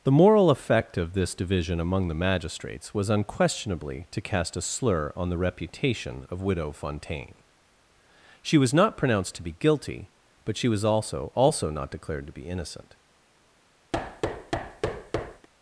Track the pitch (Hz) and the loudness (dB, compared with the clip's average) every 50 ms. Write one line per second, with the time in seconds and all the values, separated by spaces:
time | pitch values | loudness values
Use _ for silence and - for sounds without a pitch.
0 | _ 135 135 151 180 208 220 214 190 165 131 - - - 117 113 - - - 98 | _ 6 8 8 8 10 8 8 8 6 4 2 2 2 2 2 2 0 -2 -2
1 | 85 82 92 98 90 - - - 98 87 98 90 82 90 87 82 82 87 95 95 | -2 0 0 0 0 0 -2 -4 0 0 2 0 2 0 -2 0 0 0 0 0
2 | 92 87 78 80 87 95 95 90 80 78 - - - - 55 - - - - 107 | 0 0 -2 0 0 2 0 0 -2 -6 -10 -10 -10 -12 -12 -12 -14 -6 -4 -2
3 | 98 104 107 104 104 - - - 185 165 - - - 110 90 76 76 73 65 69 | 0 2 2 0 0 -2 0 0 2 2 2 -2 -4 -4 -4 -4 -4 -8 -8 -8
4 | 87 _ - 110 - - - 92 82 - - 90 - - - - 135 120 92 80 | -10 _ -8 -8 -6 -2 -2 -2 -2 -2 -4 -6 -6 -6 -6 -2 0 0 2 2
5 | 73 71 - - 90 90 87 85 90 90 - - 82 82 - - - 139 113 - | 0 -2 -4 -4 -2 -2 0 0 0 -2 -2 -4 -12 -12 -6 -2 -2 -2 -2 -2
6 | - 65 60 65 65 - 87 90 95 98 95 85 78 76 71 - - 73 73 73 | -6 -10 -10 -10 -10 -10 -8 -4 -2 -2 -2 -2 -2 -6 -8 -8 -8 -8 -8 -8
7 | - - 85 71 64 - - _ _ _ _ _ _ _ _ _ _ _ _ _ | -8 -8 -8 -8 -8 -12 -18 _ _ _ _ _ _ _ _ _ _ _ _ _
8 | _ _ _ _ _ - - _ _ - - 151 135 117 135 160 202 220 - - | _ _ _ _ _ -20 -20 _ _ 2 4 4 6 6 6 4 4 4 2 0
9 | - 131 113 101 90 - - - 85 85 80 _ - 151 151 139 - - 64 58 | 0 2 2 2 0 -2 -8 -10 -10 -10 -6 _ 2 2 2 2 -2 -10 -10 -10
10 | 101 - _ _ _ _ _ _ _ - 107 - - 123 110 98 107 107 107 110 | -14 -18 _ _ _ _ _ _ _ -6 -4 0 0 0 2 2 2 2 2 2
11 | 107 - - 69 69 - _ 117 127 151 156 - - 80 76 73 69 69 - 80 | 0 -4 -6 -6 -6 -4 _ 2 2 4 2 0 -4 -4 -4 -4 -6 -8 -10 -12
12 | - - 80 71 69 78 73 71 65 80 90 92 76 - - - - _ - _ | -8 -8 -6 -6 -8 -10 -14 -14 -10 -8 -8 -8 -8 -8 -12 -16 -18 _ -20 _
13 | _ _ _ _ _ _ _ _ _ _ _ _ _ _ _ _ _ _ - - | _ _ _ _ _ _ _ _ _ _ _ _ _ _ _ _ _ _ -8 -6
14 | - - - - - - - - - - - - - - - - - - - - | -6 -10 -8 -8 -6 -6 -6 -10 -8 -6 -6 -6 -6 -10 -8 -6 -6 -6 -6 -8
15 | - - - - - - - _ _ _ _ _ | -10 -8 -6 -6 -6 -8 -16 _ _ _ _ _